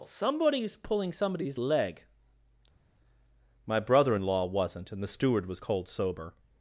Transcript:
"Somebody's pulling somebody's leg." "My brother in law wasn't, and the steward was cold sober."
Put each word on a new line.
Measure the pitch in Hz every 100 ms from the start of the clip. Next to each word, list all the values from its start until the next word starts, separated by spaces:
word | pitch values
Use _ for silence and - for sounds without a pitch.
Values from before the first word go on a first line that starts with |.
"Somebody's | - - 220 302 311 277 220
pulling | - - 208 185
somebody's | - 202 180 139 139
leg." | 127 151 98 78 - _ _ _ _ _ _ _ _ _ _ _ _ _ _ _
"My | - 110
brother | 107 131 135
in | 104
law | 95 95
wasn't, | 92 95 90 90 92
and | 98
the | 98
steward | - 131 113 92
was | 90
cold | - 98 90
sober." | - 95 87 82 _ _ _